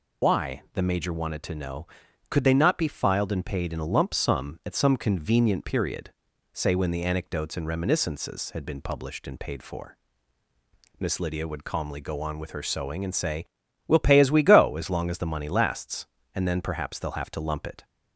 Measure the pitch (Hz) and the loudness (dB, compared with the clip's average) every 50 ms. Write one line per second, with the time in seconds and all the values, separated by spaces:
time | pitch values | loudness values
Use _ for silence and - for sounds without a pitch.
0 | _ _ _ _ 123 156 185 110 78 69 65 - - _ _ 95 92 90 90 87 | _ _ _ _ 2 2 2 2 0 -4 -6 -10 -14 _ _ 0 0 2 2 0
1 | 76 87 82 80 82 80 78 76 - - 82 76 71 69 67 71 80 _ - - | 0 -2 -2 -2 -2 -4 -4 -6 -6 -8 -6 -6 -6 -6 -6 -8 -10 _ -18 -20
2 | _ _ _ _ _ _ - 143 127 135 131 135 151 175 - - 165 143 - - | _ _ _ _ _ _ 0 2 4 6 6 6 4 4 2 2 -2 -4 -2 0
3 | - 101 95 101 104 95 101 92 90 - 98 92 87 82 82 82 80 80 98 131 | 2 2 4 2 2 2 0 -2 0 -2 -2 -2 -2 -2 -2 -4 -2 2 2 2
4 | 180 208 - - - - 101 69 67 71 78 - _ - - - - 139 135 - | 2 2 -2 -2 2 2 2 0 0 -6 -10 -8 _ -8 -2 2 4 4 2 4
5 | - 110 98 87 76 101 113 120 120 110 98 82 - - - 127 98 71 50 50 | 2 0 0 0 2 2 4 4 6 4 2 0 -2 -2 -2 -2 -2 -2 -4 -8
6 | - - _ _ _ _ _ _ _ _ _ - - 101 92 90 92 87 87 85 | -10 -14 _ _ _ _ _ _ _ _ _ -2 2 2 2 4 2 0 0 0
7 | 87 90 90 92 - _ - 80 78 78 - 87 80 78 82 82 85 101 147 160 | 0 0 0 -2 -2 _ -4 -4 -4 -2 -4 -6 -4 -2 -2 -2 0 0 0 0
8 | - 87 76 69 - - 50 - - - - 82 69 69 73 67 - - - 64 | 0 -4 -4 -6 -8 -10 -8 -10 -10 -8 -8 -8 -8 -6 -10 -6 -6 -6 -6 -6
9 | 65 67 - - - 73 67 - - - 71 65 - - - - 50 - - _ | -8 -10 -10 -10 -10 -10 -10 -8 -8 -8 -8 -10 -10 -12 -12 -12 -12 -14 -18 _
10 | _ _ _ _ _ _ _ _ _ _ _ _ _ _ _ _ _ _ _ _ | _ _ _ _ _ _ _ _ _ _ _ _ _ _ _ _ _ _ _ _
11 | 95 87 - - 90 78 76 78 80 80 76 73 - - - 82 76 76 73 71 | -4 -4 -2 -2 -4 -4 -4 -4 -4 -4 -6 -8 -8 -6 -4 -4 -4 -4 -8 -8
12 | 69 - 78 73 76 78 76 78 78 - - 76 71 - - - 69 69 76 90 | -6 -6 -6 -4 -4 -6 -6 -6 -8 -8 -8 -8 -6 -6 -4 -4 -4 -4 -4 -4
13 | 98 95 90 - - 82 76 80 82 _ _ _ _ _ _ _ _ - 156 160 | -4 -4 -4 -4 -4 -2 -4 -6 -8 _ _ _ _ _ _ _ _ 2 2 4
14 | - - 143 143 143 127 147 156 147 170 208 160 80 58 69 80 85 - 92 85 | 6 6 8 8 8 6 4 4 6 8 8 8 8 6 0 -4 -2 -2 -2 0
15 | 85 85 85 - 87 82 80 76 76 73 87 110 113 73 - - - _ - - | 0 -2 -2 -2 -2 -2 -2 -2 -4 -2 0 0 0 0 -2 -6 -10 _ -12 -12
16 | - _ _ _ _ _ _ 95 92 90 90 90 - - 82 80 76 - - - | -12 _ _ _ _ _ _ -2 0 0 0 0 -2 -2 -4 -4 -6 -6 -6 -6
17 | - 76 - - 73 - - - 78 78 76 76 - - - - - _ _ _ | -6 -6 -4 -6 -8 -6 -6 -4 -2 -2 -2 -4 -4 -10 -14 -14 -20 _ _ _
18 | _ _ _ | _ _ _